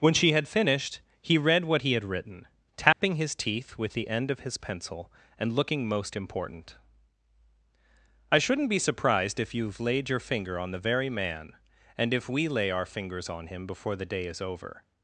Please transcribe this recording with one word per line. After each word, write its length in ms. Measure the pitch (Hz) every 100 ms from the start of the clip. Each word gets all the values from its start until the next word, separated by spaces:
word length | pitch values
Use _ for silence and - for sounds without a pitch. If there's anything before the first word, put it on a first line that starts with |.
When 140 | 151
she 160 | 160 170
had 160 | 156 143
finished 540 | 220 202 135 - - _ _
he 160 | - 160
read 280 | 151 170
what 180 | 165 156
he 100 | 135
had 100 | 117
written, 440 | 101 92 107 87 - _ _
tapping 420 | - - 160 196 160
his 180 | 156
teeth 420 | - 113 107 - -
with 160 | 110
the 160 | 120 110
end 220 | 113 135
of 100 | 135
his 160 | 131 -
pencil 560 | - 90 - 85 87 _ _ _
and 140 | 110
looking 380 | 117 147 151 113
most 260 | 104 98 104
important. 640 | 98 95 90 85 - - _ _ _ _ _ _ _ _ _ _ _ _ _ _ _
"I 60 | 151
shouldn't 320 | - 277 277
be 100 | 202
surprised 600 | - 131 139 101 98 -
if 140 | 110
you've 240 | 117 110 -
laid 300 | 120 131 131
your 120 | 127
finger 380 | - 117 92 87
on 140 | 92
the 80 | 92
very 300 | 107 127 135
man 420 | 113 92 80 78 _ _ _ _ -
and 160 | 117
if 160 | 123 -
we 180 | 131 160
lay 220 | 127 98
our 160 | 92 90
fingers 420 | - 95 90 87
on 200 | 85 82
him 180 | 90 92
before 320 | 92 107 98
the 80 | 92
day 180 | 98
is 160 | 87 85
over. 460 | 95 87 - - _ _